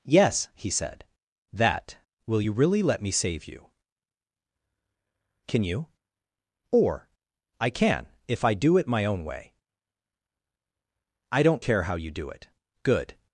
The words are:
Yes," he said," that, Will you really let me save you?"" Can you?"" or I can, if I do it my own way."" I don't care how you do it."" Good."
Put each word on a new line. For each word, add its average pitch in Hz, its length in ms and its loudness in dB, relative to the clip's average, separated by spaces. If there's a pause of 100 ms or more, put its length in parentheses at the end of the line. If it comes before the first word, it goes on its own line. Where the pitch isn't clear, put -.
Yes," 151 500 4
he - 140 -6
said," - 360 -6 (460)
that, 98 460 -2 (280)
Will 110 160 0
you 107 140 0
really 175 300 2
let 127 180 0
me 98 100 -4
save 85 360 -4
you?"" - 240 -18 (1800)
Can 113 160 0
you?"" 98 240 -4 (840)
or 120 380 2 (520)
I 117 80 0
can, 123 380 0 (200)
if 123 180 -2
I 113 80 4
do 139 240 2
it 170 100 2
my 113 180 -2
own 98 200 -2
way."" 69 280 -12 (1800)
I 135 120 2
don't 160 200 2
care 104 220 0
how 87 120 -4
you 80 160 -8
do 78 200 -8
it."" - 180 -18 (340)
Good." 104 320 -2 (180)